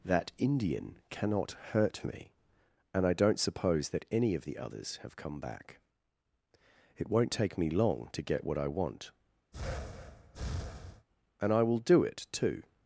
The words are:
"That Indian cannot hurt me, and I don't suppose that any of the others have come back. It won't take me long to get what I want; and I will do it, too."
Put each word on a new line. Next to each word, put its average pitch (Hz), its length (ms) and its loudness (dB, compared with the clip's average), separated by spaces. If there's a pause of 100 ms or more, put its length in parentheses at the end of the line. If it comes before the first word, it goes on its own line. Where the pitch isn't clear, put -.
"That 87 360 2
Indian 98 580 0 (140)
cannot 104 400 -2
hurt - 520 0
me, - 300 -10 (580)
and 95 140 2
I 90 80 4
don't 101 260 4
suppose 85 500 0
that - 200 -4
any 113 240 2
of 78 120 -4
the 71 120 -8
others 55 400 -10
have - 180 -14
come 73 240 -8
back. 62 380 -12 (1200)
It - 120 -4
won't 113 220 4
take - 260 0
me 85 120 2
long 78 440 2
to - 80 -4
get - 240 -2
what 73 160 -2
I 71 100 0
want; 73 420 -4 (2250)
and 104 120 2
I 113 100 4
will 117 160 2
do 139 260 6
it, - 260 -6
too." - 320 -2 (240)